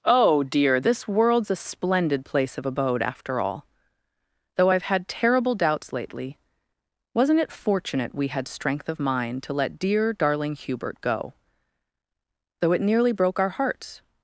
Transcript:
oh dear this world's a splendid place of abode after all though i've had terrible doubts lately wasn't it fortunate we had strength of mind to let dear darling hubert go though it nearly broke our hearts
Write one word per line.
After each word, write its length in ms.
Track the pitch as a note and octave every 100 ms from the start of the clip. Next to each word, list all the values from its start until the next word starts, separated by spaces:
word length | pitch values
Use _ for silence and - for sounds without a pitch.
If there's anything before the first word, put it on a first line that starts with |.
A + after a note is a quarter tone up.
oh 400 | - B3+ G#3 D3+
dear 360 | C3+ D3 C#3 C3
this 280 | E3+ A#3+ -
world's 440 | G3+ A3+ A#3+ G#3+
a 40 |
splendid 680 | F#3+ - - F3+ F#3 E3 C#3+
place 320 | - D3 C3 -
of 80 |
abode 360 | C3+ C3 C3+ B2
after 380 | A2+ - - C3
all 260 | F#2+ G2 _ _ _ _ _ _ _ _ _
though 140 | - F#3
i've 160 | F#3
had 240 | - F#3+ F3+
terrible 460 | - A#3 B3+ B3
doubts 380 | A3+ D#3+ D#3 -
lately 460 | B2+ G#2+ B2 C3 - _ _ _ _ _ _ _
wasn't 280 | A3+ C#4 D#4
it 120 | -
fortunate 640 | - - G3 - C3+ A#2+
we 140 | C#3 C#3
had 200 | C#3 C3
strength 400 | - C#3+ C#3+ -
of 120 | D#3+
mind 420 | C#3 B2+ A#2+ B2+
to 80 | -
let 260 | C#3+ C3+ D#3
dear 340 | F#3+ G#3 A3
darling 420 | G#3+ D3 D3 D3+
hubert 460 | D3 - B2 - -
go 340 | B2 A2 - _ _ _ _ _ _ _ _ _ _ _ _ _
though 120 | E3
it 80 | F3
nearly 320 | G3+ A3+ A#3+
broke 280 | A3 F#3 F#3
our 100 | F#3+
hearts 520 | F3+ C4+ - - - _ _